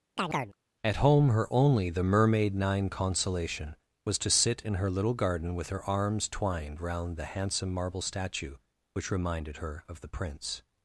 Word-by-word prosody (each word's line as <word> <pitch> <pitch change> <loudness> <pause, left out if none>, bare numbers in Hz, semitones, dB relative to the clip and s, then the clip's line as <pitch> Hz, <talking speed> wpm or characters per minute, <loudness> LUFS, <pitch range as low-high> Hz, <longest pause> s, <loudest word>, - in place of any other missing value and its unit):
At 110 -2 0
home 145 0 +7
her 110 0 +3
only 125 -7 +5
THE 90 +1 -1
MERMAID 105 +1 +4
nine 100 0 0
consolation 90 -4 -2 0.3
was - - +1
to - - -1
sit 120 +1 +6
in 105 -2 -3
her 100 +1 -1
little 95 +6 0
garden 90 -6 -2
with 85 -3 -6
her 95 0 -5
arms 100 +1 0
twined 80 -7 -4
round 85 0 -5
the 75 +4 -8
handsome 95 -1 -2
marble 90 +1 -4
statue 90 -7 -5 0.3
which - - -5
reminded 85 -5 -3
her 80 0 -9
of 85 -2 -14
the - - -13
prince. - - -7
95 Hz, 165 wpm, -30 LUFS, 85-105 Hz, 0.3 s, home